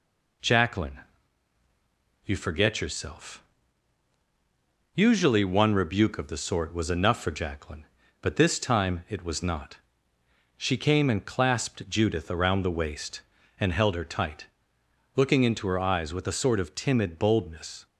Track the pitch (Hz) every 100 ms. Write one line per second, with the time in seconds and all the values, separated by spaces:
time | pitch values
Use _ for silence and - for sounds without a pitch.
0 | _ _ _ _ - 117 117 - 73 69
1 | - _ _ _ _ _ _ _ _ _
2 | _ _ - 95 - 82 110 - 82 -
3 | 76 - - - _ _ _ _ _ _
4 | _ _ _ _ _ _ _ _ _ -
5 | 226 214 170 110 95 92 107 101 85 95
6 | 107 - 76 76 - 90 80 85 80 87
7 | 101 117 - 78 76 71 - 78 - _
8 | _ _ 90 - 165 - - 113 95 90
9 | - 98 87 76 90 82 76 - _ _
10 | _ _ _ _ _ _ - 123 - 151
11 | 143 104 - - 127 120 - - 95 104
12 | 107 82 - 87 90 98 90 82 78 76
13 | - - _ _ _ _ 98 80 107 85
14 | 82 - 82 76 - _ _ _ _ _
15 | _ - 135 139 120 107 98 92 92 90
16 | 78 90 98 - 139 110 87 - - 127
17 | 98 82 107 113 82 78 - - _